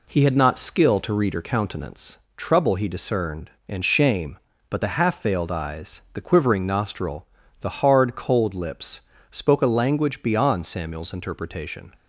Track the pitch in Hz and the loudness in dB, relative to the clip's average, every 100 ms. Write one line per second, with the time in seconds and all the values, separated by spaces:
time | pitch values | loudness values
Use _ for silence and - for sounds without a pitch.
0 | _ 147 139 131 131 - - - 156 101 | _ 2 4 6 4 2 -6 2 4 4
1 | - 104 101 92 - 117 104 76 67 - | 0 0 0 -2 -2 -2 0 -4 -10 -10
2 | - - _ - - 165 143 95 104 90 | -12 -12 _ -16 2 2 4 0 -2 -2
3 | - 101 85 78 80 _ - 98 - - | -2 -2 -2 -6 -12 _ -10 -4 0 2
4 | 143 98 76 - _ _ _ 101 101 - | 2 2 -4 -10 _ _ _ -4 -4 0
5 | 175 - 110 92 85 85 73 78 - - | -2 0 -2 -2 -2 -4 -6 -8 -12 -14
6 | _ - - 180 131 98 95 98 104 - | _ -14 2 4 4 2 0 -2 -2 -6
7 | 90 73 _ _ _ _ - - 143 135 | -6 -6 _ _ _ _ -10 0 4 4
8 | 123 - - 123 110 92 82 - - - | 4 -2 0 2 2 -2 -8 -6 -8 -8
9 | _ _ _ - - 139 131 117 127 147 | _ _ _ -4 2 2 4 2 2 0
10 | 147 - 120 107 139 95 80 92 82 80 | -2 -2 -2 2 2 0 -4 -6 -6 -8
11 | 85 92 95 82 82 87 76 - - _ | -8 -8 -8 -8 -8 -8 -10 -12 -16 _